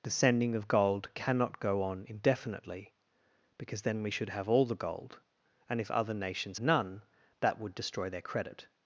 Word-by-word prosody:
The - - -6
sending 120 -3 +5
of 105 -2 -3
gold 100 -1 +3
cannot 125 -2 0
go 100 -1 +1
on 95 +1 -5
indefinitely, 115 0 -1 0.6
because 105 -2 -8
then 110 0 0
we 105 - -2
should 105 0 -2
have 100 +1 -5
all 125 +4 +7
the 115 -2 -3
gold, - - -7 0.5
and 120 -1 -1
if 105 - -5
other 115 -1 +1
nations 95 0 -4
none 105 - +2 0.4
that - - +2
would - - -8
destroy 90 - -4
their 90 -2 -7
credit. - - -6
105 Hz, 175 wpm, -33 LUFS, 100-120 Hz, 0.6 s, all